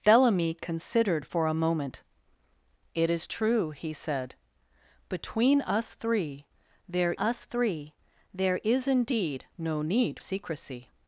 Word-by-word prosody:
Bellamy 210 -8 +6
considered 170 - 0
for 165 +2 0
a 155 - +1
moment. 160 -4 -1 0.9
"It 165 0 +3
is 170 -1 0
true!" 220 -7 +1
he 155 +2 -6
said. 135 -4 -4 0.7
"Between 245 +9 +3
us 220 +2 -1
three 160 -12 -2 0.4
there 175 -1 +1
us 235 +2 -1
three 175 -12 -2 0.4
there 185 -1 +1
is 250 +4 +2
indeed 230 - +1
no 160 -2 -2
need 210 +10 +1
secrecy. 150 -10 -6
175 Hz, 120 wpm, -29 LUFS, 155-225 Hz, 0.9 s, Bellamy